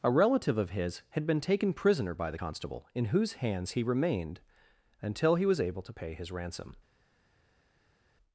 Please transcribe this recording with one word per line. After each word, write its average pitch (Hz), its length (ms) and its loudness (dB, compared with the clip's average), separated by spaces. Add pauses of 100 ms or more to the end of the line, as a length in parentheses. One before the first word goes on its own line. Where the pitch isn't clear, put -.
A 123 80 4
relative 175 460 4
of 95 140 0
his 90 400 -4
had 151 160 -2
been 156 120 2
taken 196 360 2
prisoner 127 400 2
by 82 160 -4
the 78 80 -8
Constable, 78 580 -6
in 120 140 0
whose 202 340 0
hands 95 300 -2
he 120 120 -2
remained 117 580 -2 (600)
until 160 360 2
he 190 100 2
was 185 120 2
able 92 240 -2
to - 100 -14
pay 80 240 -10
his 87 180 -10
ransom. 87 420 -8 (1600)